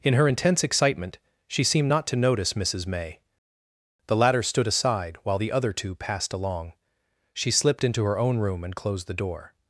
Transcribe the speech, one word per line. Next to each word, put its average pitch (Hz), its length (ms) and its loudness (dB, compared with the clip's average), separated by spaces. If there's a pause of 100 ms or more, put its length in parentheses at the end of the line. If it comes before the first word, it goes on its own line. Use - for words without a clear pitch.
In 135 120 4
her 147 120 6
intense 165 380 2
excitement 139 540 0 (280)
she - 180 -2
seemed 143 260 2
not 151 180 2
to - 100 -2
notice 120 380 2
Missus 92 320 -2
May. 87 320 -6 (880)
The 110 100 2
latter 120 280 4
stood 104 240 0
aside 95 560 -2
while 98 160 0
the 107 140 -2
other 123 200 0
two 95 220 -6
passed - 400 -6
along. 92 400 -6 (580)
She - 180 -4
slipped 143 340 2
into 117 200 0
her 101 140 0
own 120 200 2
room 95 260 -2
and 90 100 -8
closed 101 340 -4
the 95 60 -6
door. 90 400 -6 (160)